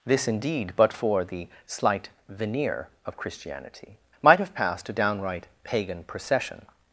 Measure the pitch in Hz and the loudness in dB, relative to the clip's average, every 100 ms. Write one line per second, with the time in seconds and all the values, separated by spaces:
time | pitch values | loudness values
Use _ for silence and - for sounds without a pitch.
0 | 120 131 - 110 139 156 90 - 110 - | 2 2 2 -2 -2 -4 -4 4 4 4
1 | 113 101 92 92 85 - - - 113 98 | 0 0 -2 -8 -12 -18 -16 0 0 0
2 | - _ - 95 107 127 135 62 - _ | -6 _ -20 -6 -4 -2 -2 -4 -8 _
3 | - - - - - 69 64 - - - | -14 -10 -10 -10 -12 -12 -12 -18 -20 -20
4 | _ _ 143 180 196 - 95 90 - 110 | _ _ 8 8 4 -2 -2 -2 -4 0
5 | 104 101 98 90 - _ - 117 92 87 | 0 0 -4 -6 -10 _ -4 -4 -2 -8
6 | - - - 131 - 85 - _ _ | -10 -12 0 0 0 -12 -20 _ _